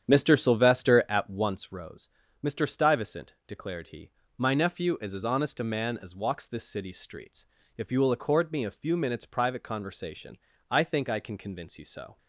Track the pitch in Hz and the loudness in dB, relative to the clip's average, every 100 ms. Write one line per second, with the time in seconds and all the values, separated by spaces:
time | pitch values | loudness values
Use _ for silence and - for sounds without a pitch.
0 | - 135 - 147 - 113 123 123 - 120 | 6 6 8 6 6 6 6 6 6 6
1 | - 104 101 98 104 95 - 92 80 - | 6 -2 -2 -2 -2 -2 -10 -12 -14 -16
2 | - _ _ _ 147 - 151 - 151 143 | -20 _ _ _ -6 -2 -4 2 4 4
3 | 104 - 67 _ - 104 98 87 82 78 | 0 -8 -12 _ -16 -12 -8 -10 -10 -16
4 | 82 _ _ - 127 139 170 - 175 165 | -18 _ _ -2 0 2 0 0 -2 -2
5 | 104 95 113 131 147 - 113 110 117 120 | -6 -4 -2 0 -2 -4 -4 -2 -4 -6
6 | 98 90 110 135 - 117 - 107 95 - | -10 -4 -4 -4 -6 -10 -6 -8 -8 -12
7 | - 80 - - - _ _ - 107 127 | -14 -14 -16 -20 -20 _ _ -12 -2 2
8 | 135 120 - 151 160 156 107 - 151 175 | 2 2 2 2 2 -4 -4 -4 -2 0
9 | 135 120 - - 123 127 - 107 95 - | 0 -4 -6 -2 -2 -2 -6 -6 -6 -8
10 | 85 78 - - _ _ _ 131 165 147 | -10 -10 -16 -20 _ _ _ 0 2 -2
11 | 127 110 - 104 101 90 82 - - - | 0 -4 -4 -8 -8 -10 -12 -14 -14 -14
12 | 60 - | -16 -18